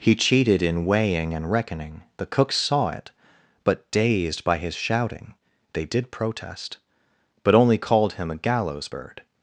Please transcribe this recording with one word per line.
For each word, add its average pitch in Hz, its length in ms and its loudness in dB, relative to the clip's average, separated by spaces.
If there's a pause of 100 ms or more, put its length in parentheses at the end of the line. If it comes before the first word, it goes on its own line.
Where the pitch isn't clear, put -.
He 113 140 6
cheated 113 480 2
in 85 220 0
weighing 92 500 0
and 80 160 -6
reckoning, 80 540 -6 (120)
the 98 80 -6
cooks - 320 0
saw 139 320 -2
it, - 220 -12 (520)
but, - 280 -2
dazed 104 520 0
by 87 140 2
his 85 160 -6
shouting, - 600 -4 (380)
they 80 120 -4
did 123 240 -4
protest, - 720 -10 (640)
but 101 100 6
only 117 240 8
called 107 360 2
him 85 180 -6
a 80 40 -6
gallows 85 520 -4
bird. - 380 -14 (200)